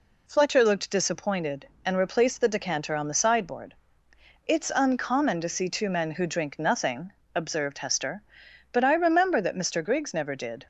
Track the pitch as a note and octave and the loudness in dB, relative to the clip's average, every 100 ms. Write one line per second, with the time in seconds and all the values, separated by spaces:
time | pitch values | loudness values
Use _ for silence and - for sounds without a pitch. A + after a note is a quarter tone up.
0 | _ _ _ D4 D4 C4+ A3+ G3 - G3 | _ _ _ 2 6 6 6 4 0 0
1 | - E3+ - F#3+ D#3 C#3 - _ F#3 F#3 | 0 -2 -4 -2 -4 -6 -12 _ -2 0
2 | F#3 - B3 - A#3+ G3+ F#3 D3+ D3+ D3+ | 2 4 2 4 0 0 -2 -4 -2 -4
3 | D3 D3 A3 A3+ E3 B2+ G2+ - _ _ | -2 0 2 2 -2 -12 -14 -20 _ _
4 | _ _ - _ - D#4 G#3 - C4+ B3 | _ _ -20 _ -2 -2 0 0 2 0
5 | - B3+ D4 E3+ E3+ - F#3 - G#3 F3 | 0 0 2 0 -4 -4 -4 -2 -2 -2
6 | D#3+ D3+ F3 F3 D3 - D#3 A#3 C#3+ B2 | -2 -2 -4 -2 -4 -2 0 0 -2 -4
7 | F3+ _ _ E3+ D#3+ D#3+ C#3+ - C3+ - | -10 _ _ -6 -4 -4 -4 -6 -4 -4
8 | C3+ F#3+ _ - - - _ A#3+ C4 E4 | -4 -8 _ -20 -20 -20 _ 2 4 4
9 | E4+ E4 F#4 D4 E3+ F#3 E3+ F3 D#3+ C#4+ | 4 4 4 2 0 -2 -4 -4 0 -2
10 | - E3 C#3+ C3+ A#2+ A#2 | -2 -4 -4 -6 -6 -8